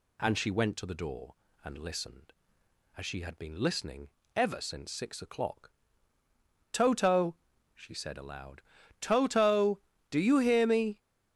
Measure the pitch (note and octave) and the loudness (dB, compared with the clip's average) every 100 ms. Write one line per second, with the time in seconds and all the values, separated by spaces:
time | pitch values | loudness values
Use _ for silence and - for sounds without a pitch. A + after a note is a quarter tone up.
0 | _ - A2 G#2 A2 G2 A2 - F#2 E2 | _ -2 0 2 0 0 0 -2 -8 -6
1 | D#2+ B1 B1+ _ _ _ D2+ C#2 E2 - | -6 -6 -12 _ _ _ -14 -10 -8 -8
2 | - B1+ D2+ _ _ _ _ _ _ - | -10 -14 -20 _ _ _ _ _ _ -12
3 | F#2 F#2+ E2+ E2 D#2+ D#2+ D3 - D#2 C2+ | -8 -8 -8 -10 -12 -4 -2 -2 -8 -12
4 | C#2+ _ _ - B3 - - C#3 - - | -16 _ _ -2 -2 -2 -10 -10 -12 -10
5 | - - - - B2 - - _ _ _ | -10 -10 -12 -6 -6 -6 -20 _ _ _
6 | _ _ _ _ _ _ _ - B3+ A#3 | _ _ _ _ _ _ _ 2 4 6
7 | F#3+ F#3 E3+ - _ _ _ _ - E2 | 4 4 2 -4 _ _ _ _ -14 -10
8 | D2+ C2+ C#2 C#2 C2+ C#2 _ _ - _ | -8 -10 -10 -12 -14 -16 _ _ -20 _
9 | - A#3 C4+ A3+ G#3+ G#3 G3+ G3 _ _ | 0 2 4 4 4 6 2 0 _ _
10 | _ D3 G3+ C#4+ A#3+ A#3 A3+ A3+ A3 G#3 | _ 0 4 4 6 4 4 2 2 -6
11 | _ _ _ | _ _ _